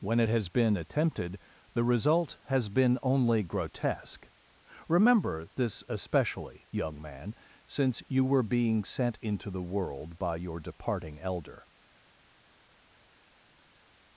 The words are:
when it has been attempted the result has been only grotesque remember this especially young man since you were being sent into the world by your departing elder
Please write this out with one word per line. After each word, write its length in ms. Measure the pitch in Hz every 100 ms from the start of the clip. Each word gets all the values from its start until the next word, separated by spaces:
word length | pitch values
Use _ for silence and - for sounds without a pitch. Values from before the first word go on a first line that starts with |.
when 180 | 98 117
it 100 | 110
has 200 | 113 95
been 300 | 123 117 98
attempted 600 | 87 - 160 - 90 95 - - -
the 100 | 123
result 540 | 120 120 123 170 165 - -
has 240 | 131 107
been 280 | 107 127 127
only 400 | 127 135 120 113
grotesque 880 | 87 98 82 - 139 95 - - - _ _ _ - - -
remember 640 | 170 220 240 117 80 85 -
this 280 | 120 - -
especially 760 | 110 - 143 123 - 73 67 -
young 320 | 107 80 76
man 320 | 76 69 73 - - - -
since 340 | - 131 117 -
you 160 | 131
were 180 | 131 135
being 440 | 110 123 117 110 101
sent 320 | - 120 -
into 300 | 113 101 101
the 120 | 92
world 560 | 90 98 85 69 78 85
by 200 | 90 85
your 200 | 87 82
departing 600 | 80 - - 98 80 73
elder 480 | 92 90 71 64 - _ _ _ _ _ _ _ _ _ _ _ _ _ _ _ _ _ _ _ _ _ _ _ _